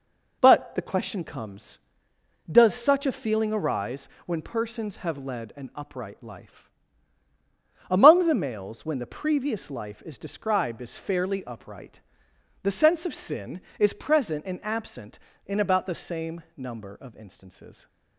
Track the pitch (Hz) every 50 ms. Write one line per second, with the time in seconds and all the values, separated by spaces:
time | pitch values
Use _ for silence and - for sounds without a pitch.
0 | _ _ _ _ _ _ _ _ - 254 233 - - - - - - - - 185
1 | - - - 196 156 - - 139 113 104 98 92 - - - _ _ _ _ _
2 | _ _ _ _ _ _ _ _ _ - 156 233 233 214 - - - 285 277 277
3 | - 285 - - - 220 214 220 220 214 214 208 160 143 117 101 101 110 127 139
4 | - - - - - - 175 160 160 - - 226 226 226 - - 220 208 190 -
5 | - 175 147 139 131 135 127 117 113 107 - - 135 127 _ 147 147 _ - 131
6 | 110 98 104 _ 123 113 101 90 104 - - - - _ _ _ _ _ _ _
7 | _ _ _ _ _ _ _ _ _ _ _ _ _ _ _ _ - - 185 185
8 | 233 302 349 359 349 330 302 208 156 135 113 101 95 101 113 - - 156 151 127
9 | 120 - - - - 302 302 285 240 294 240 190 - - 139 123 107 104 101 -
10 | - 175 135 - - 147 - - - 220 214 196 156 123 113 113 127 113 - -
11 | - - 190 180 180 190 196 196 - - 120 - - - 104 90 107 - - -
12 | _ _ _ _ _ _ _ _ _ _ _ _ - 196 190 - 311 311 359 -
13 | - 330 - - - - 147 110 98 104 151 147 - - - - 214 202 - -
14 | - - 302 302 233 - 156 147 - 190 180 - - 214 220 226 220 - - 123
15 | 104 107 - - - _ _ _ _ - 196 202 202 170 185 185 - - 170 -
16 | - - 175 165 160 165 165 170 - _ _ - 127 127 117 113 101 98 101 -
17 | 135 127 110 - 107 95 - - - 92 - - 90 90 92 - - _ _ _
18 | _ _ _